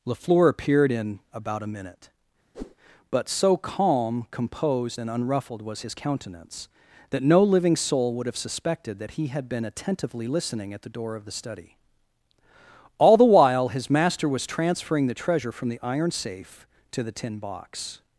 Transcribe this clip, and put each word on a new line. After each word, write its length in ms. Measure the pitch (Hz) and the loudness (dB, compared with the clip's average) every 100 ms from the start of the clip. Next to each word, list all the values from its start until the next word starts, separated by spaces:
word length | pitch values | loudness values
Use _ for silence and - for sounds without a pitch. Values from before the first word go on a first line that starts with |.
| - | -6
Lafleur 420 | 120 - 175 165 | -6 2 6 6
appeared 420 | - - 143 143 | 4 2 4 4
in 280 | 117 107 101 _ | 2 -4 -8 _
about 300 | 113 107 107 | -12 -6 -6
a 60 | 107 | -6
minute; 420 | 104 95 - - _ _ _ _ - - _ _ _ _ | -10 -12 -18 -20 _ _ _ _ -16 -16 _ _ _ _
but 180 | 127 - | -4 -2
so 300 | - 190 180 | 2 4 4
calm, 680 | - - 196 135 113 120 117 | 0 0 2 2 0 -4 -6
composed, 720 | - 117 - 156 127 120 - | -6 -6 -2 -2 0 -4 -6
and 100 | 113 | -6
unruffled 540 | 117 120 139 - 113 | -4 -2 -2 -4 -12
was 200 | 110 107 | -10 -10
his 140 | 113 | -10
countenance, 760 | - 147 139 101 87 82 - - _ _ - _ | -6 -4 -4 -6 -16 -16 -18 -18 _ _ -20 _
that 140 | 135 | 0
no 180 | 135 175 | 6 6
living 340 | 202 190 175 160 | 8 4 4 2
soul 380 | - 139 123 | 2 0 0
would 140 | 120 120 | -2 -6
have 80 | - | -6
suspected 640 | 113 - 165 165 - 101 | -8 -6 -4 -4 -6 -10
that 180 | 107 - | -10 -6
he 80 | 151 | -4
had 220 | 147 127 | -6 -6
been 160 | 123 | -6
attentively 640 | 113 - - 190 131 117 117 | -6 -6 -6 -4 -4 -6 -4
listening 440 | 160 - 117 98 | -4 -4 -8 -8
at 120 | 104 | -12
the 120 | 113 117 | -12 -10
door 200 | 113 110 | -8 -10
of 100 | 104 | -10
the 60 | |
study 460 | - 123 98 85 _ _ _ _ _ _ _ _ _ - - _ - | -12 -12 -14 -16 _ _ _ _ _ _ _ _ _ -20 -20 _ 4
all 180 | 165 220 | 6 8
the 60 | |
while 460 | 247 196 131 127 127 | 8 8 8 4 -2
his 200 | 135 - | -4 0
master 380 | 143 175 - 156 | 2 2 0 -2
was 180 | 131 - | -2 -4
transferring 600 | - 165 180 - 151 131 | -2 -2 -2 -2 0 0
the 60 | 113 | -2
treasure 360 | - 170 120 | -2 -2 -2
from 160 | - 123 | -6 -6
the 120 | 117 | -6
iron 300 | 120 139 170 | -6 -2 -2
safe 560 | - 113 95 - - _ _ _ | -4 -8 -10 -16 -20 _ _ _
to 100 | - | -8
the 100 | 113 | -6
tin 280 | - 120 107 | -8 -10 -8
box. 640 | 104 90 - - - - _ | -8 -10 -12 -14 -12 -14 _